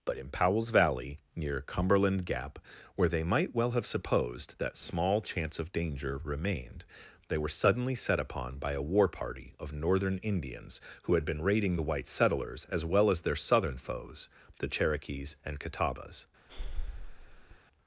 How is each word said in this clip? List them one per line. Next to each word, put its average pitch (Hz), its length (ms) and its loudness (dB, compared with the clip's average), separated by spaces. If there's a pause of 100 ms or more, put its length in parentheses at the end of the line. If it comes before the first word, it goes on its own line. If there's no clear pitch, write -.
But 64 140 -2
in 67 120 -10
Powell's 107 420 2
Valley, 71 480 4 (160)
near 71 260 -2
Cumberland 95 640 2
Gap, 67 320 -6 (380)
where 90 140 4
they 80 140 2
might 117 300 2
well 120 180 2
have 113 140 0
supposed 65 720 0
that - 200 -4
small 92 440 2
chance 82 380 -4
of 80 120 -6
danger 69 520 -2
remained, 73 600 -4 (420)
they 82 100 0
were 78 120 0
suddenly 123 460 4
set 92 240 0
upon 67 380 -4
by 69 160 -2
a 69 80 -2
war 92 260 6
party 60 520 -6
of 76 120 -8
Northern 92 480 2
Indians 67 640 -4 (220)
who 90 100 2
had 80 100 4
been 76 180 -2
raiding 95 360 2
the 82 80 -2
white 73 240 -2
settlers 67 580 0
as 85 200 -2
well 101 260 6
as 87 100 2
their 76 140 0
Southern 82 420 2
foes, - 520 -8 (300)
the 73 80 -2
Cherokees 73 680 -2 (100)
and 73 140 -6
Catawbas. - 680 -4 (1600)